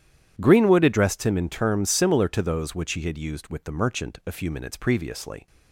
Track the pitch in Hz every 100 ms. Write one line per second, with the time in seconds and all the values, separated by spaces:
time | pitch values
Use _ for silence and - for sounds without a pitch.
0 | _ _ _ - 104 220 214 180 160 107
1 | 98 - 113 95 85 - 113 104 98 -
2 | 185 147 95 - 87 80 78 87 82 85
3 | 82 76 78 73 - 80 - 76 120 -
4 | 62 - - - 87 71 62 - - 120
5 | 73 57 - 50 _ _ _